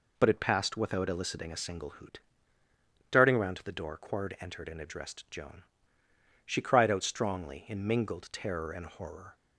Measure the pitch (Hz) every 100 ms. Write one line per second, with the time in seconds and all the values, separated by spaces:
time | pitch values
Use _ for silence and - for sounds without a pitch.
0 | _ _ 113 104 - 98 - - 110 95
1 | 92 87 92 82 82 80 - 85 - -
2 | - - _ _ _ _ _ _ _ _
3 | _ 135 131 127 92 92 - 90 80 78
4 | - 104 98 - 90 - 80 80 78 -
5 | 71 - - - 73 85 - _ _ _
6 | _ _ _ _ - - - 127 110 98
7 | - - 110 92 80 71 - 104 101 120
8 | 107 87 - - 107 85 80 87 85 -
9 | 87 80 92 - _